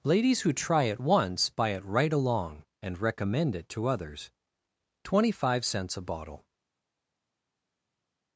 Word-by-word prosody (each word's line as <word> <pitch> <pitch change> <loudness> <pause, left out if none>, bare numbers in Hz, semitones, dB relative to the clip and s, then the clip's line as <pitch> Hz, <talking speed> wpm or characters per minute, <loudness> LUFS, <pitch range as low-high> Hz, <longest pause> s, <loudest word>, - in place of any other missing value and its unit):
Ladies 225 - +4
who 170 - +2
try 150 +1 +2
it 105 -1 -2
once 135 - +3
buy 115 -2 0
it 95 -1 -5
right 120 +11 +2
along, 115 - -1 0.2
and 95 -3 -7
recommend 115 +6 -1
it 85 -1 -10
to 115 +3 -4
others. 80 - -5 0.7
Twenty 215 +4 +3
five 125 - 0
cents 95 -4 -2
a - - -8
bottle. 80 -4 -10
115 Hz, 135 wpm, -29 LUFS, 95-150 Hz, 0.7 s, Ladies